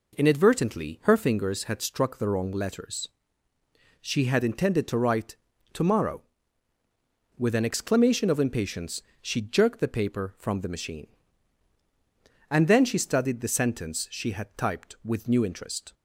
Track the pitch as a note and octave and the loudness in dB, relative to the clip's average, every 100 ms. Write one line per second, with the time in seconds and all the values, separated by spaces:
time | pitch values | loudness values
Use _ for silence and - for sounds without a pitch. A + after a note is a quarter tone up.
0 | _ - D3 D3 G3+ B3 A#2 - D2+ - | _ 2 2 6 4 4 -2 -4 -10 -2
1 | - A3 D3 G#2+ G2 G2 - G#2+ - - | 2 4 4 0 -2 -4 -6 -6 -6 -2
2 | C3 - G#2 G2 F#2+ G2 G2 - - - | -4 -2 -2 -2 -2 -4 -6 -8 -12 -12
3 | - _ _ _ _ _ _ _ _ _ | -12 _ _ _ _ _ _ _ _ _
4 | - D3 B2+ C3 A#2 A2 F#3+ E3 - A#2+ | -4 0 2 2 0 0 2 2 0 0
5 | A#2+ A2+ - - _ _ _ - E3+ G#3+ | 2 0 -4 -20 _ _ _ -2 2 2
6 | A2+ - _ _ _ _ _ _ _ _ | 0 -6 _ _ _ _ _ _ _ _
7 | _ _ _ - A#2+ A2 A2+ - - A#3 | _ _ _ -4 0 0 0 -4 0 4
8 | A#3+ A#3 G3+ D3 C3+ A#2+ G2 - E2+ - | 4 4 0 2 0 0 -4 -6 -10 -12
9 | _ _ - B2 G#2 - A3+ - C3 A#2+ | _ _ -6 -6 0 2 2 2 -4 0
10 | G2+ G2+ F#2+ _ - G2 F#2 F2 - D#2+ | -2 -4 -8 _ -4 -4 -4 -8 -8 -12
11 | - _ _ _ _ _ _ _ _ _ | -14 _ _ _ _ _ _ _ _ _
12 | _ _ _ _ _ D3+ D#3+ A3+ B3+ F#3 | _ _ _ _ _ 2 6 6 4 2
13 | - C3+ C3 A#2 A#2 - B2 A2+ D#2+ D#2+ | 0 0 0 -4 -4 0 0 -2 -8 -8
14 | - - A#2+ G2+ G2+ - A#2 E2+ - - | -8 -6 -6 -6 -10 -4 -4 -4 -10 -14
15 | G#2+ A2+ - A#2+ G#2 F2 - - - _ | -6 -4 0 2 0 -4 -10 -12 -12 _